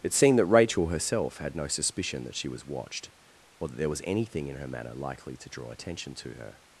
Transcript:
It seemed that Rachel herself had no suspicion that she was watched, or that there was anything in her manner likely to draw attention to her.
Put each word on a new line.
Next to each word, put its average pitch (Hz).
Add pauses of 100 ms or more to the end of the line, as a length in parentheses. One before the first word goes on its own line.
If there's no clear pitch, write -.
It 90
seemed 135
that 101
Rachel 107
herself 85
had 73
no 76
suspicion 76
that 62
she -
was 64
watched, - (480)
or 82
that 62
there 76
was 76
anything 95
in 69
her 69
manner 60
likely 65
to -
draw 60
attention 71
to -
her. 57 (180)